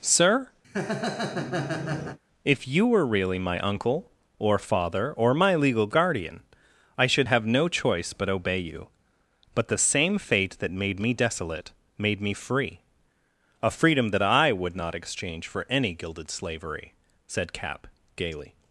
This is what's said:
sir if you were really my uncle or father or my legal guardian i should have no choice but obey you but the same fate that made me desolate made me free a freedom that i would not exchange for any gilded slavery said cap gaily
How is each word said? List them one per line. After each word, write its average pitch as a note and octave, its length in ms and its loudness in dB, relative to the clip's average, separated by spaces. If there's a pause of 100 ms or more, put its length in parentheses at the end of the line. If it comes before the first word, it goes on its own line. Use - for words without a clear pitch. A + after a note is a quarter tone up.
sir G#3+ 480 4 (1900)
if C#3 240 0
you F3 180 4
were A3 200 4
really F#2+ 340 2
my F2 180 -2
uncle G#2 540 -2 (260)
or G#2+ 180 2
father F#2+ 580 0
or A#2 200 4
my F3+ 220 4
legal A#2+ 320 2
guardian C#3+ 540 0 (560)
i B2+ 100 4
should B2 220 2
have A2+ 180 4
no B2+ 220 4
choice G2+ 460 0
but G2 140 -2
obey F#2+ 300 0
you E2+ 300 -8 (680)
but A#2 140 0
the G#2+ 100 0
same F3 400 2
fate G2 400 0
that F#2+ 140 -4
made G2 260 -2
me A#2 160 0
desolate F2 580 -4 (280)
made G#2 200 0
me G2+ 140 -2
free B2 480 -4 (800)
a A2+ 80 2
freedom C#3 400 2
that G2+ 140 2
i C3 280 4
would F2+ 220 -2
not E2+ 220 -6
exchange E2+ 500 -10
for - 240 -8
any B2 240 0
gilded D#2+ 380 -10
slavery D#2+ 600 -10 (340)
said F2+ 240 -4
cap - 340 -10 (300)
gaily D#2 400 -8 (140)